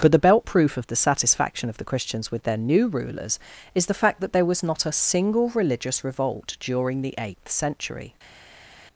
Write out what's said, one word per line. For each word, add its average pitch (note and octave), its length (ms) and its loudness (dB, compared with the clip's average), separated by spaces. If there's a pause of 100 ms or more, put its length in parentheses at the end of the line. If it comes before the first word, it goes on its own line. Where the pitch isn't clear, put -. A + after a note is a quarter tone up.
But D#3 100 6
the C#3+ 60 6
belt F#3 280 6
proof D#3+ 320 4
of B2 100 -8
the A#2 80 -6
satisfaction - 720 0
of G#2+ 80 -8
the - 60 -10
Christians - 480 -4
with A#2 120 -6
their A2 140 0
new D3+ 300 2
rulers B2+ 500 -6 (380)
is F3+ 100 0
the - 80 -2
fact - 260 2
that F#3+ 140 -4
there F3+ 100 4
was F3 200 0
not E3 240 -2
a D3+ 40 -2
single G#3+ 580 0
religious D#3 540 -2
revolt C3+ 540 -4
during B2+ 440 -2
the C3 160 -6
eighth A2+ 340 -10
century. - 600 -6 (800)